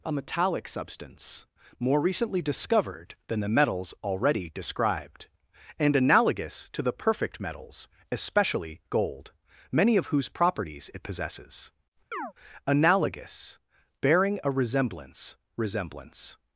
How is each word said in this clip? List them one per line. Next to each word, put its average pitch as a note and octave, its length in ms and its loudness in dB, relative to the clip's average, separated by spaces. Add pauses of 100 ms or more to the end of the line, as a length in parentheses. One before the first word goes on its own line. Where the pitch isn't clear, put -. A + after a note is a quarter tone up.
A D#3+ 80 -4
metallic D3+ 560 -2
substance, - 760 -8 (340)
more C3+ 220 2
recently F#3+ 400 2
discovered C#3+ 720 0 (140)
than G#2+ 120 0
the G#2 160 0
metals G#2+ 380 2 (100)
already G2 460 0
described; F2+ 760 -2 (500)
and D3 180 2
analogous C3+ 760 2
to - 120 -6
the B2 120 0
perfect - 460 -2
metals, - 480 -8 (240)
especially F#2+ 800 0
gold, D#2+ 420 -2 (420)
many G#3 240 4
of D#3 100 2
whose C#3+ 220 0
properties F2+ 640 -2
it - 80 -10
possesses. - 720 -6 (920)
Analogous, C#3+ 920 0 (420)
bearing F#3+ 420 4
a C#3 80 2
resemblance A#2+ 880 -2 (220)
resemblance. F2+ 800 -4 (180)